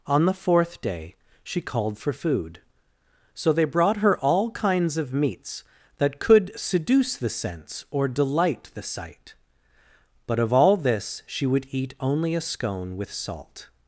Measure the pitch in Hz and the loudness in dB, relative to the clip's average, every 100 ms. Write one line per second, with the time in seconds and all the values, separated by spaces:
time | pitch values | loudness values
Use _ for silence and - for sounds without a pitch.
0 | - 143 170 196 - 170 170 - 110 87 | 2 4 4 2 2 4 2 -4 -6 -6
1 | 80 _ _ _ - 180 - 123 107 107 | -10 _ _ _ -8 -8 -4 -2 -2 -2
2 | - 131 165 120 80 85 _ _ _ _ | -6 -2 -2 -2 -2 -12 _ _ _ _
3 | _ _ _ - 165 156 151 170 175 214 | _ _ _ -2 0 2 2 2 2 4
4 | 208 - 135 175 226 220 208 185 170 147 | 2 2 2 2 0 -2 0 2 0 -2
5 | 135 135 143 92 - - - _ _ _ | -4 0 -2 -2 -14 -16 -18 _ _ _
6 | 143 - - 220 180 - - 180 156 269 | -2 0 6 6 4 -10 -4 -2 2 2
7 | 254 - 117 - 98 85 - - - 139 | 2 -2 -4 -4 -8 -8 -14 -16 -6 -2
8 | 139 127 139 147 180 131 - - - - | -2 0 0 2 0 -2 -10 -14 -10 -12
9 | 82 - - - _ _ _ _ _ _ | -12 -16 -20 -20 _ _ _ _ _ _
10 | _ _ - 117 113 127 165 202 135 107 | _ _ -4 -2 2 6 6 4 2 0
11 | - - - - 135 135 135 131 131 - | -4 -14 -12 -4 0 0 -2 -6 -6 -4
12 | 135 147 165 165 - - 110 95 92 92 | -2 -2 -2 -4 -6 -6 -4 -4 -6 -6
13 | 101 - - 82 - - - _ | -8 -8 -10 -10 -14 -20 -20 _